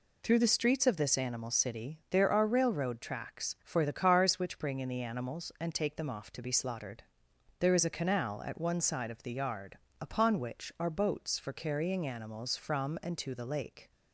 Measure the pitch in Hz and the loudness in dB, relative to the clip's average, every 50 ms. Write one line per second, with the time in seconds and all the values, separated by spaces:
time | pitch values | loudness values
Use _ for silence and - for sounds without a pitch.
0 | _ _ _ _ - - 233 233 240 226 - - - 240 180 180 - 175 170 156 | _ _ _ _ 2 4 6 6 6 4 4 2 4 2 2 4 4 2 4 2
1 | 151 135 - 139 131 123 120 117 113 117 - - - 131 113 113 113 135 160 - | 2 2 2 0 0 -2 -4 -4 -6 -2 -2 0 0 0 -2 -4 -6 -8 -8 -12
2 | _ _ - 190 196 - - 214 214 214 226 254 262 247 196 147 135 127 120 117 | _ _ 4 4 4 6 4 4 4 4 4 2 2 2 2 0 0 -2 -2 -6
3 | - - 131 117 110 - _ - - - - _ _ - - 170 156 143 143 - | -6 -6 -6 -6 -6 -10 _ -8 -8 -8 -8 _ _ -2 0 2 2 2 0 2
4 | - 185 180 180 185 190 - - 185 175 - _ - 143 135 135 131 127 127 127 | 4 6 6 8 6 4 2 0 -2 -4 -4 _ -4 -4 -2 -2 -2 -2 -2 -2
5 | 123 117 117 123 123 127 143 170 170 - - _ 165 170 156 - 160 151 - - | -4 -4 -4 -4 -4 -4 -6 -6 -8 -12 -8 _ -6 -4 -2 0 -2 -2 -2 -2
6 | 160 143 113 104 - - - - 120 123 123 - - 127 120 110 104 98 110 - | -4 -4 -4 -6 -8 -12 -12 -8 -4 -2 -2 0 0 -2 -6 -4 -8 -10 -12 -12
7 | - _ _ _ _ _ _ _ _ _ _ _ 175 180 180 175 - 170 - - | -18 _ _ _ _ _ _ _ _ _ _ _ 4 6 6 6 4 2 0 0
8 | 170 180 202 185 131 107 101 110 - - - - 165 170 175 175 160 - 165 131 | 0 2 2 2 2 0 -2 -4 -6 -6 -4 -2 -2 0 0 0 0 0 0 -2
9 | 120 113 113 - - 123 120 131 139 131 113 98 98 98 - - _ _ _ _ | -4 -4 -6 -8 -8 -8 -4 -2 -2 -2 -4 -6 -10 -14 -16 -20 _ _ _ _
10 | 147 - - - 220 226 220 160 123 117 - - - - - - 170 175 160 151 | -12 -6 2 4 4 4 4 2 0 -4 -6 -8 -12 -14 -6 -4 -4 -2 0 2
11 | 208 202 - - _ - - - - 139 131 - - 156 143 147 160 180 190 185 | 0 0 0 -2 _ -6 -6 -6 -6 -8 -10 -6 -4 -2 -2 0 0 0 0 -2
12 | 165 135 120 117 110 110 110 110 120 127 - - - - 156 139 135 139 160 - | -2 -4 -4 -6 -8 -8 -8 -8 -6 -6 -6 -6 -4 -2 -2 0 0 -2 -4 -4
13 | - 180 170 - - 139 127 120 120 120 147 147 123 - _ - - _ _ _ | -4 -6 -6 -4 -6 -8 -6 -6 -6 -4 -4 -4 -4 -6 _ -18 -20 _ _ _
14 | _ _ | _ _